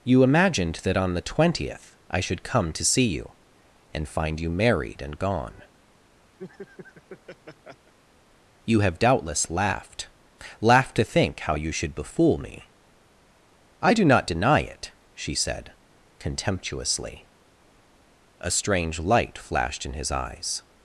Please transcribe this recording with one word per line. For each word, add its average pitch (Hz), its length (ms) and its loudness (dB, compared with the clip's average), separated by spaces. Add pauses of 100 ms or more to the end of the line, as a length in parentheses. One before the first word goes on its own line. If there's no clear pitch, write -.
You 127 200 6
imagined 135 600 2
that 95 140 0
on 92 160 0
the 85 80 -2
twentieth - 720 -2 (140)
I 92 120 -2
should 92 220 -4
come 90 300 0
to - 120 -6
see 131 200 4
you, 71 280 -4 (600)
and 78 160 -6
find 78 300 -2
you 82 100 -4
married 87 500 0
and 73 200 -12
gone. 90 440 -6 (3000)
You 113 140 4
have 92 220 0
doubtless 110 500 0
laughed 87 600 -4 (520)
laughed 120 340 6
to 117 80 4
think 113 380 0
how 78 140 -2
you 76 160 -4
should 76 240 -6
befool 104 420 2
me." - 260 -12 (1160)
"I 180 120 4
do 220 120 4
not 123 220 6
deny 101 340 2
it," - 320 -10 (220)
she - 200 -8
said, - 400 -6 (440)
contemptuously. 69 1120 -6 (1120)
A 87 80 -4
strange 87 500 0
light 95 380 2
flashed - 480 -4
in 69 80 -8
his 71 180 -6
eyes. - 500 -6 (240)